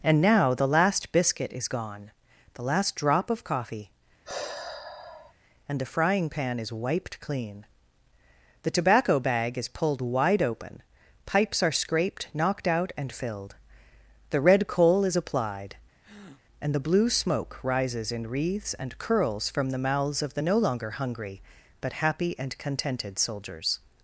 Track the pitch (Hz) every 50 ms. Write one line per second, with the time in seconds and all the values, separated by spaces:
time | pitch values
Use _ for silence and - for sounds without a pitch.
0 | - 160 156 151 165 202 226 208 151 131 127 123 139 135 147 160 175 202 196 -
1 | - - - 165 175 - - - 135 - - 127 - - - 120 110 107 101 104
2 | 101 107 _ _ _ _ _ _ _ - _ - 120 127 147 185 196 - - -
3 | 147 147 143 175 190 - 233 220 - - 156 131 117 - 113 107 104 _ _ _
4 | _ _ _ _ _ - - - - - - - - - - - - - - -
5 | - - - - - - _ _ _ _ _ _ _ - 143 135 131 - - 165
6 | 160 180 196 196 170 151 - 156 135 127 123 120 110 - 120 110 117 127 151 190
7 | - - - - - - 147 131 117 104 101 101 104 _ _ _ _ _ _ _
8 | _ _ _ _ _ _ _ _ _ _ _ _ - 165 - 180 160 180 202 254
9 | 254 - 165 135 127 139 123 117 117 123 123 131 117 - _ - 165 156 143 123
10 | 127 120 120 127 139 170 208 196 160 120 113 _ 90 90 - 110 - _ _ _
11 | _ _ _ _ _ - - 202 214 - - - 196 165 - - - - 165 160
12 | 175 196 - - - - - 151 160 185 202 - - 180 165 165 180 185 - -
13 | 143 127 - - 135 117 107 101 98 101 - - - _ - - - - - -
14 | - - - _ _ - - 139 135 175 190 196 196 - - - 170 165 180 202
15 | 196 190 165 180 - - - 131 113 107 98 98 101 98 - - - _ _ _
16 | _ - 208 208 202 - 139 _ _ _ _ - - 147 143 147 131 151 175 202
17 | 220 240 - - - 180 147 113 - - - - - 131 127 131 131 127 120 117
18 | 110 110 117 117 117 110 123 139 156 175 190 208 - - - - 139 127 - -
19 | - - 226 220 160 117 104 107 - - - 151 135 131 131 127 131 131 139 143
20 | 139 147 143 - 151 139 - 143 147 170 196 233 220 151 123 117 113 110 104 -
21 | 139 127 117 110 107 98 98 - - - - - _ _ _ _ - 131 - -
22 | 160 156 151 - 175 175 - - 127 127 - - - 143 139 131 - 147 127 120
23 | - 101 95 - - - 110 104 98 - 90 80 - - - - - - _ _